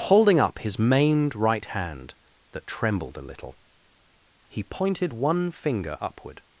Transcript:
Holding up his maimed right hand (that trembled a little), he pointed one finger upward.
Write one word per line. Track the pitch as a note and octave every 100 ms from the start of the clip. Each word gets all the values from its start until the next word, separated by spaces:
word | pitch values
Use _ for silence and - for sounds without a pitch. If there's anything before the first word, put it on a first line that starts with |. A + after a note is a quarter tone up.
| -
Holding | G3+ G#3+ E3+
up | G2+ -
his | G#2+ F#2+
maimed | A2+ C3+ D3+ D3+ D3
right | G#2+ A2 A2
hand | - G2+ F2 C#2 C2 - _ _ _
(that | D#2
trembled | - - A2+ G2+ D2+ C2+
a | C2+
little), | - C2+ - _ _ _ _ _ _ _ _ _
he | -
pointed | - - F#3+ F#3+ F3
one | A2+ C#3 F3 F3
finger | - D3+ A2+ E2 D2
upward. | G#2+ - - C#2+ _ _